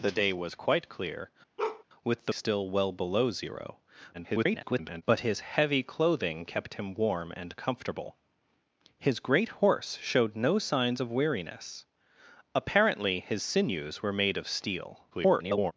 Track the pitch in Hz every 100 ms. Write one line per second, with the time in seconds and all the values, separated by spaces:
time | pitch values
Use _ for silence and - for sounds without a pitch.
0 | 104 92 101 92 85 - - 160 - -
1 | 90 76 92 _ _ - 440 - _ _
2 | 117 117 - - - 101 95 98 98 90
3 | 90 101 127 90 78 - - - _ -
4 | - 90 85 107 135 220 - 123 82 85
5 | - 139 117 101 - - 151 139 127 -
6 | 165 151 90 80 85 107 - - 101 95
7 | 110 87 82 85 87 - - 123 - 80
8 | 76 _ _ _ _ _ _ _ _ _
9 | 139 120 - 143 226 - 202 - - -
10 | - 131 113 107 123 208 - 143 123 123
11 | 123 120 151 117 85 - - - _ _
12 | _ _ - - _ - - 196 214 -
13 | 101 92 - 104 - 190 185 85 73 -
14 | 104 101 101 90 80 - - 90 - -
15 | _ 90 190 175 185 202 185